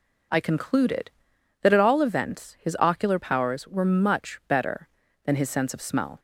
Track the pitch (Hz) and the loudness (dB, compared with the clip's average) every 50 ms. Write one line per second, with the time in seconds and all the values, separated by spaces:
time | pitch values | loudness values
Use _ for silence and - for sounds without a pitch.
0 | _ _ _ _ _ _ 160 160 - - 160 151 - - - 269 262 - - - | _ _ _ _ _ _ -2 0 0 0 -2 -2 0 0 0 2 2 2 0 -4
1 | - - _ _ _ _ _ _ _ _ _ _ - 294 302 202 202 220 269 311 | -6 -10 _ _ _ _ _ _ _ _ _ _ 2 4 6 6 6 4 4 2
2 | 302 240 180 139 - - - - - - - _ _ 165 165 - - 170 175 _ | 0 0 0 -2 -2 -4 -8 -12 -14 -20 -20 _ _ -6 0 2 2 2 2 _
3 | - 202 190 180 - - 135 131 127 123 127 135 - - 196 190 185 185 185 185 | 0 -2 -2 -2 -2 -2 -2 0 0 -2 -4 -6 -10 -8 -4 -2 0 2 2 2
4 | 196 208 190 - - - - - _ _ 143 131 - - - - - _ _ _ | 2 2 0 -2 -4 -10 -18 -18 _ _ 0 0 0 -2 -8 -8 -12 _ _ _
5 | _ _ _ _ _ - 143 135 143 - - 139 131 131 - - - - - 127 | _ _ _ _ _ -2 0 0 -2 -2 -2 -4 -4 -4 -6 -10 -8 -4 -4 -4
6 | 90 71 - - | -4 -4 -8 -16